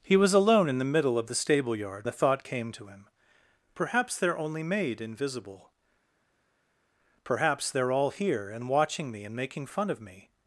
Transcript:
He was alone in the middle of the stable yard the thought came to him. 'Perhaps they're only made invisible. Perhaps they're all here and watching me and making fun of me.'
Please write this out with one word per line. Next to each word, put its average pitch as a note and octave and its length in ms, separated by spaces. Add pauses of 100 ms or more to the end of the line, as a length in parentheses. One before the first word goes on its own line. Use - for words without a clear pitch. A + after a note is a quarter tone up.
He F#3+ 140
was G3 160
alone G3+ 340
in C3 120
the C3 60
middle C#3 340
of A2+ 80
the A#2+ 80
stable C3+ 400
yard G#2 320
the A#2+ 80
thought C3+ 320
came A#2 280
to G#2 140
him. G2 200 (680)
'Perhaps A#3+ 440
they're F3 200
only D#3 240
made D#3+ 380
invisible. A2+ 680 (1500)
Perhaps C#3 480
they're B2+ 200
all C#3 180
here A#2 400
and A#2 200
watching D3 400
me G#2 140
and G#2+ 120
making C3+ 300
fun G3 240
of A2+ 100
me.' F#2+ 300 (160)